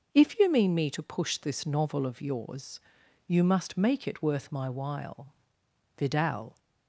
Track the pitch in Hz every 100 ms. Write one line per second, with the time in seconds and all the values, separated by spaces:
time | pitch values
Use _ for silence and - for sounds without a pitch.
0 | _ 285 302 - 392 285 196 170 151 -
1 | - - - - 151 - 151 147 151 147
2 | 131 120 143 127 - 131 - - _ _
3 | _ _ - 175 180 185 - - 214 277
4 | - - 156 143 - 143 131 127 139 143
5 | 139 - 135 _ _ _ _ _ _ -
6 | 139 151 160 110 113 _ _ _